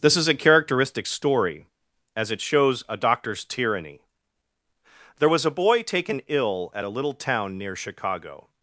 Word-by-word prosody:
"This 150 +2 +7
is 165 -1 +3
a 160 - +6
characteristic 135 -3 +4
story, 140 -2 -1 0.5
as 110 0 -3
it 110 - -3
shows 135 -1 +2
a - - -6
doctor's - - -1
tyranny. 100 - -4 1.2
There 150 - +4
was 165 0 +2
a 155 +2 -1
boy 230 +5 +4
taken 180 -8 -2
ill 100 -12 -2
at 100 -1 -5
a 100 - -6
little 135 +7 -4
town 115 -9 -3
near 95 -1 -8
Chicago. - - -8
135 Hz, 160 wpm, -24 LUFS, 105-155 Hz, 1.2 s, This